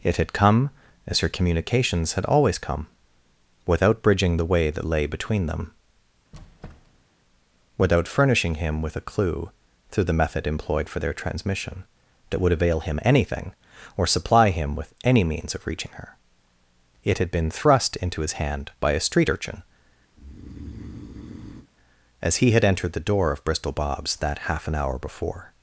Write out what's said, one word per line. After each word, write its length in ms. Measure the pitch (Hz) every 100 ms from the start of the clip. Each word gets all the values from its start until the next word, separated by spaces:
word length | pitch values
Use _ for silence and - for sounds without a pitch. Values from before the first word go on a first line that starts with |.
It 140 | - 87
had 160 | 80
come 380 | - 104 110 139 - _ _ -
as 120 | -
her 100 | 82
communications 840 | - 87 82 - 120 131 87 82
had 120 | -
always 320 | - 143 127 -
come 300 | - 71 76 _ _ _ _ _ _ _
without 360 | - 85 95 110
bridging 360 | 107 98 92 85
the 100 | 85
way 240 | 87 78
that 160 | 73 80
lay 200 | 80 73
between 400 | 78 - 107 80
them, 260 | 80 85 _ _ _ _ _ _ - - _ - - _ _ _ _ _ _ _ _ _ -
without 300 | 92 85 82
furnishing 480 | - 139 120 85 78
him 260 | 82 78
with 140 | 78 80
a 60 |
clue 500 | - - 95 76 - _ _ _ _
through 120 | -
the 160 | 87 82
method 280 | 80 - 76
employed 420 | 78 - 76 73
for 100 | -
their 140 | 78
transmission 720 | - - 85 98 98 - 92 - _ _ _ _
that 100 | -
would 100 | 90
avail 280 | 82 85 80
him 200 | 78 73
anything, 500 | 117 139 92 - - - _ - - -
or 120 | 85
supply 420 | 85 - 117 110
him 260 | 85 73 69
with 180 | - _
any 200 | 123 127
means 300 | 82 78 -
of 140 | - -
reaching 240 | 82 -
her. 260 | - - - _ _ _ _ _ _ _ _
It 160 | - 98
had 120 | 90
been 180 | 87 80
thrust 440 | - 151 135 - -
into 240 | 92 -
his 120 | 78
hand 380 | - 73 71 67 _
by 120 | 73
a 80 | 73
street 300 | - 170 156
urchin, 340 | - - - - _ _ _ _ _ - - - - - - - - - - - - - - - _ _ _ _ _
as 160 | - -
he 140 | 127
had 120 | 113
entered 300 | 104 92 87
the 80 | 95
door 320 | 85 101 82
of 100 | 71
Bristol 300 | - 78 73
Bob's 440 | 71 73 69 76 -
that 220 | 76 73
half 280 | - 80 -
an 80 |
hour 240 | 76 67 65
before. 520 | 76 - 85 85 - _